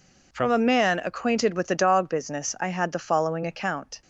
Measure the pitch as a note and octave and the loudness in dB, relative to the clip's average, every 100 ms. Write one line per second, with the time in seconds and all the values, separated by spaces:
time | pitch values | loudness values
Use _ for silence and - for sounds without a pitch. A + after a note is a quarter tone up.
0 | _ _ _ - B3 A#3 A#3 B3+ G3+ F3 | _ _ _ -2 2 4 4 4 4 2
1 | - - A#3+ A#3 A3+ F3 F3 F3+ F#3 F#3+ | -4 -4 -2 0 0 -2 -2 2 4 4
2 | F3 D#3+ D3 D3 - - F#3 F3+ F3 E3+ | 2 -4 -4 -8 -8 -6 -6 -2 -4 -4
3 | - D#3+ D#3+ E3 E3+ E3 F#3+ D3 - - | 0 0 2 -2 -6 -6 -6 -6 -10 -18